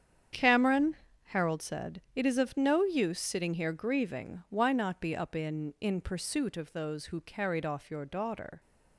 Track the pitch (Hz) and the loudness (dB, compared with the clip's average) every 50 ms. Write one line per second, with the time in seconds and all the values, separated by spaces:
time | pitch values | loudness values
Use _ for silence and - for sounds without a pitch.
0 | _ _ _ _ _ _ - - - 247 247 247 254 262 269 277 294 320 311 - | _ _ _ _ _ _ -4 4 6 6 8 8 6 6 6 6 4 2 2 -2
1 | - _ - _ _ - - 190 175 165 160 156 - - 156 - - 160 165 185 | -14 _ -20 _ _ -4 0 2 2 2 0 -2 -4 -6 -6 -6 -6 -8 -10 -12
2 | _ _ _ 262 254 269 247 254 262 247 - 277 269 277 294 339 403 392 339 277 | _ _ _ 0 0 2 4 2 0 2 2 2 4 4 6 4 4 2 2 2
3 | 208 160 175 - - - - 185 175 170 170 165 165 160 160 156 - 226 269 285 | 2 2 0 -2 -4 -4 -2 -2 -2 -2 -2 0 -2 -2 -2 -2 -2 -2 0 0
4 | 247 170 - 127 110 - - 180 - _ 202 208 233 262 277 247 214 185 180 _ | 0 -2 -4 -8 -8 -8 -12 -14 -14 _ 0 2 2 4 4 2 0 0 -2 _
5 | - 160 156 - 175 - - 160 156 156 156 156 151 147 - _ - 208 190 180 | -4 -4 -2 -4 -4 -4 -4 -4 -4 -2 -4 -4 -6 -8 -8 _ -2 -2 -2 -2
6 | - - 185 170 - - - 302 277 196 - 175 151 - _ 165 156 151 156 151 | -2 -4 -6 -6 -6 -4 -2 -2 -2 -2 -4 -8 -10 -8 _ -6 -6 -4 -6 -8
7 | - - - 165 - - - - 202 190 170 160 156 156 147 143 - - 160 151 | -8 -8 -8 -8 -8 -8 -6 -4 -2 0 0 0 0 -2 -4 -6 -8 -10 -8 -8
8 | 143 143 - 185 214 233 214 - - - - - _ _ _ _ _ _ _ | -8 -6 -6 -4 -4 -4 -6 -8 -10 -12 -14 -16 _ _ _ _ _ _ _